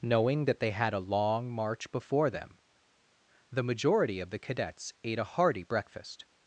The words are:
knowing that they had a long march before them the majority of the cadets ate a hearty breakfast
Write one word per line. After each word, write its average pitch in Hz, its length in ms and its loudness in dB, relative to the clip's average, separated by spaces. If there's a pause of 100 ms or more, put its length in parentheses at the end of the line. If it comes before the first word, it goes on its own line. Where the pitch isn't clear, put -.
knowing 120 420 4
that 131 140 2
they 113 120 0
had 107 240 0
a 95 100 -2
long 107 460 0
march 113 400 -4
before 139 400 0
them - 260 -10 (920)
the 123 120 -2
majority 123 580 2
of 90 80 -8
the 104 100 -6
cadets - 540 -6 (100)
ate 113 160 -2
a 110 60 0
hearty 147 380 2
breakfast - 600 -4 (220)